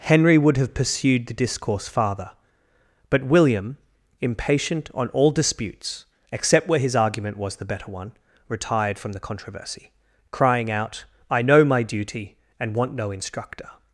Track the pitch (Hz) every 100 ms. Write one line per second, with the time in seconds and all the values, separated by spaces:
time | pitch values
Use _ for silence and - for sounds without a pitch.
0 | - 156 160 160 147 135 131 - 127 -
1 | 135 127 120 113 120 - - 101 - -
2 | 104 98 90 _ _ _ _ _ _ _
3 | _ 139 131 170 151 107 104 139 _ _
4 | _ _ 127 113 - 143 - 165 - -
5 | 120 135 147 156 143 - 104 - - -
6 | _ _ _ - - 160 165 156 131 123
7 | 110 110 104 101 98 - 98 98 - 92
8 | 95 _ _ _ _ 110 - 113 104 101
9 | 107 98 - 104 - 101 - - _ _
10 | _ _ _ - 131 123 113 107 110 -
11 | - _ _ 127 123 147 147 127 110 104
12 | 104 117 98 _ _ _ 113 110 127 131
13 | 104 98 - - - - - - _